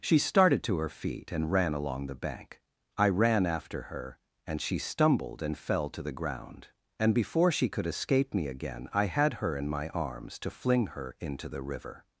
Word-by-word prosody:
She 160 - +5
started 185 +5 +6
to 95 -9 0
her 80 0 -1
feet 80 - -7
and 80 +1 -1
ran 90 -5 +3
along 70 -1 -3
the 70 - -7
bank. - - -8 0.4
I 105 0 +6
ran 105 +1 +4
after 80 -2 -3
her, 65 0 -9 0.3
and 80 0 -3
she - - -1
stumbled - - +2
and - - -2
fell 75 -1 -1
to - - -8
the 75 - -5
ground, 65 - -7 0.3
and 110 0 +5
before 165 - +4
she 125 -6 +2
could 85 - -3
escape 135 +10 +1
me 90 -8 0
again 65 -2 -7
I 100 +1 +4
had 145 +8 +2
her 80 -8 -2
in 70 +1 -3
my 75 +1 -3
arms 80 -7 -5
to - - -4
fling 125 -3 +2
her 65 -6 -9
into 70 -1 -6
the 70 - -7
river. 70 +1 -8
80 Hz, 200 wpm, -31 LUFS, 70-110 Hz, 0.4 s, started